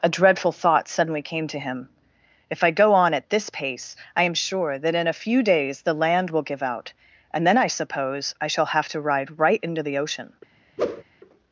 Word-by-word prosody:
A 170 - +5
dreadful 185 +1 +4
thought 170 -1 +2
suddenly 160 -4 -1
came 160 +2 -5
to 150 -1 -7
him,' 130 -2 -8 0.6
If - - -6
I 170 - +6
go 210 +5 +5
on 175 -3 +5
at 145 - -3
this 210 +1 -1
pace 135 -4 -7 0.2
I 170 - +4
am 175 -1 +2
sure 165 -5 -1
that 165 +4 -1
in 170 -1 0
a 160 - -2
few 245 +4 +2
days 145 - +1
the 170 - +1
land 170 +3 +1
will 160 -1 0
give 140 0 -8
out, 125 -4 -5 0.4
and 155 +2 -1
then 185 +7 +6
I 255 - +4
suppose 140 -3 -4
I 150 - -2
shall 155 0 0
have 155 -1 +1
to 155 - -4
ride 145 +1 -2
right 160 +8 +4
into 165 -1 -4
the 145 -2 -4
ocean." 145 +2 -5
160 Hz, 210 wpm, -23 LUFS, 145-175 Hz, 0.6 s, I